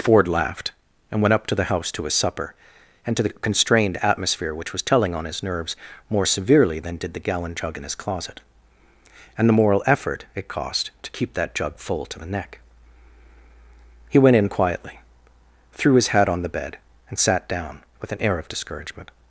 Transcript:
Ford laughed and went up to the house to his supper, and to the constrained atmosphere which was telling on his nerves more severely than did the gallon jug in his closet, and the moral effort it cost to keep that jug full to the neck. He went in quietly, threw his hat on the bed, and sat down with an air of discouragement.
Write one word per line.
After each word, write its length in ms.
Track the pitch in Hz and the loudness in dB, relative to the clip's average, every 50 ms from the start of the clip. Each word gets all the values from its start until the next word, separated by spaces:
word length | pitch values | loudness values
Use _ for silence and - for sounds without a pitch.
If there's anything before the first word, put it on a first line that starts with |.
Ford 260 | - 113 110 104 90 | 6 6 6 6 6
laughed 440 | 90 85 85 80 - - - - - _ _ _ _ _ _ _ _ | 4 0 -2 -2 -2 -6 -8 -12 -12 _ _ _ _ _ _ _ _
and 100 | - 107 | -2 -2
went 120 | 104 107 110 | 2 2 2
up 120 | 107 - | 0 0
to 80 | - 104 | -2 -2
the 100 | 87 107 | -2 0
house 260 | - 101 87 82 - | -2 -2 -4 -4 -6
to 140 | - - 80 | -8 -8 -6
his 100 | 76 - | -4 -2
supper, 380 | - - 90 - - 78 - - _ _ - _ _ _ _ _ _ _ | -2 -2 -2 -4 -4 -10 -10 -12 _ _ -20 _ _ _ _ _ _ _
and 120 | 120 113 | -4 -2
to 60 | - 110 | -2 -2
the 60 | 104 | -2
constrained 680 | - - - 107 101 - - - 120 113 107 95 87 - - | -4 -4 -4 -2 0 0 2 4 4 4 4 0 -2 -2 0
atmosphere 500 | 104 - - 95 - - - 87 78 78 | 0 0 0 -2 -4 -4 -4 -4 -6 -6
which 200 | 80 85 - - | -8 -10 -8 -8
was 80 | 92 | -8
telling 340 | - - 143 127 107 90 85 | 0 2 2 2 2 0 -2
on 100 | 80 80 | -6 -6
his 180 | 80 80 - - | -8 -8 -6 -6
nerves 320 | 95 90 85 82 82 - - - - - - _ _ | -4 -4 -4 -6 -8 -10 -14 -16 -20 -20 -20 _ _
more 160 | 110 101 92 | 0 0 2
severely 540 | - - 104 95 104 143 156 123 87 80 80 | 0 0 -2 2 4 6 6 6 4 0 -6
than 180 | 80 87 87 | -6 -8 -6
did 160 | 82 - 85 87 | -6 -8 -8 -8
the 60 | 90 | -6
gallon 360 | - 104 92 87 87 85 85 | -4 -4 -4 -4 -4 -6 -6
jug 220 | - - 82 80 | -6 -6 -6 -8
in 60 | 78 69 | -10 -10
his 120 | 69 - | -10 -12
closet, 440 | - - 104 95 87 - - - - _ _ _ _ _ _ _ _ _ _ _ _ _ - _ - - - _ | -8 -6 -6 -6 -6 -6 -10 -14 -18 _ _ _ _ _ _ _ _ _ _ _ _ _ -20 _ -20 -20 -16 _
and 100 | - 113 | 2 4
the 60 | 113 113 | 4 6
moral 300 | 113 110 104 98 98 - | 6 6 4 4 2 4
effort 400 | - 104 - - - 69 - - - _ | 2 2 2 0 -6 -6 -6 -10 -12 _
it 120 | 98 - | -12 -10
cost 440 | - - - 67 65 - - - - _ _ - | -8 -8 -8 -8 -6 -6 -6 -8 -8 _ _ -16
to 80 | - | -14
keep 220 | - - 127 - - | -6 -6 -6 -4 -2
that 220 | - 82 - - | -4 -4 -4 -4
jug 220 | - 85 76 80 | -4 -4 -4 -6
full 280 | - - - 92 78 65 | -10 -6 -4 -4 -4 -4
to 140 | - - - | -8 -10 -12
the 60 | 78 | -8
neck. 340 | 85 98 98 90 - - - - _ _ _ - - - - - - - - - - - - - - - - - - - - - - - - - - | -6 -6 -6 -6 -8 -16 -20 -20 _ _ _ -20 -20 -20 -20 -20 -20 -20 -20 -20 -20 -20 -20 -20 -20 -20 -20 -20 -20 -20 -20 -20 -20 -20 -20 -14 4
He 100 | - 143 | 4 8
went 160 | 135 131 123 | 8 8 8
in 140 | 110 101 101 | 6 4 2
quietly, 520 | - - 95 90 87 - - - - - _ _ _ _ _ _ _ _ _ _ _ _ _ _ - | 2 2 2 2 0 -4 -8 -16 -20 -20 _ _ _ _ _ _ _ _ _ _ _ _ _ _ -12
threw 220 | - - 147 131 | 0 4 6 6
his 140 | 127 107 - | 6 6 4
hat 200 | - 101 101 95 | 4 2 4 4
on 120 | 87 90 | 0 -2
the 80 | 85 78 | -4 -4
bed, 280 | - 76 71 73 - - _ _ _ _ _ - | -6 -6 -8 -8 -12 -16 _ _ _ _ _ -12
and 100 | 101 - | -4 0
sat 280 | - 110 95 90 - | 2 2 2 0 -2
down 320 | - 92 87 82 73 - - - _ _ _ | -4 -6 -6 -6 -10 -12 -16 -20 _ _ _
with 120 | - - | -10 -10
an 100 | 107 - | -6 -2
air 180 | - 107 92 82 | 0 0 0 -2
of 80 | 78 | -4
discouragement. 640 | - - - - - 80 76 78 - - - 90 - _ _ _ _ | -8 -10 -10 -8 -8 -10 -10 -10 -12 -14 -14 -18 -18 _ _ _ _